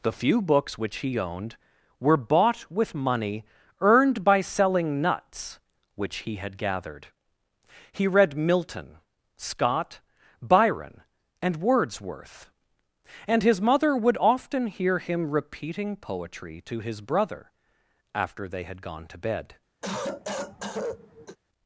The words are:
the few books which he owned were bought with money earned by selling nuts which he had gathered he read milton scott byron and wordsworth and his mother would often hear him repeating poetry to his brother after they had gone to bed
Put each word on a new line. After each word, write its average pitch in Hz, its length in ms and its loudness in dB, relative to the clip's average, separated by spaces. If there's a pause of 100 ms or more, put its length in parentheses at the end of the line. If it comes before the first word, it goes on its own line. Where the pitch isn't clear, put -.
the 113 80 2
few 160 300 0
books 151 360 2
which 110 200 -4
he 127 220 -4
owned 95 380 -6 (420)
were 151 180 4
bought 170 540 2
with 202 240 -2
money 113 500 -2 (360)
earned 226 420 6
by 196 180 6
selling 175 600 2
nuts - 580 -4 (360)
which 98 220 -4
he 110 200 -6
had 98 200 -10
gathered 92 500 -6 (840)
he 196 160 0
read 180 300 6
milton 151 600 0 (380)
scott - 640 -2 (420)
byron 127 600 2 (400)
and 175 160 0
wordsworth 120 920 -2 (760)
and 220 160 2
his 208 160 4
mother 269 360 4
would 233 220 2
often 233 500 0
hear 185 320 -2
him 170 320 -4
repeating 165 640 -4
poetry 87 680 -10
to 117 180 -8
his 107 220 -8
brother 165 500 -4 (600)
after 101 340 -4
they 90 160 -6
had 92 180 -12
gone 82 260 -10
to - 100 -18
bed 90 380 -6 (2000)